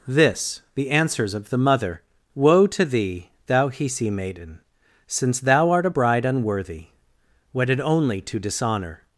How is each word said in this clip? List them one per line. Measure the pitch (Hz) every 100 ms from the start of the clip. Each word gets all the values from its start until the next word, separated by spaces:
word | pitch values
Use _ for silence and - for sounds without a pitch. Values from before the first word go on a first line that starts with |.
| -
This | 135 147 - - - _
the | - 135
answers | 147 160 - 107
of | 104 101
the | 127
mother: | 135 131 98 85 _ _ _
"Woe | 139 143 180 196
to | -
thee, | 165 123 98 90 - _ -
thou | 127 139
Hisi | 127 139 - 110
maiden, | 101 95 87 82 80 _ _ _ _ _
Since | - 127 123
thou | 131 135 170
art | 175
a | 180
bride | 147 120 120
unworthy, | 127 131 107 101 95 80 80 _ _ _ _ _ _
Wedded | 131 127 131
only | 143 160 143 98
to | - 113
dishonor!" | 101 - 120 107 87 78 _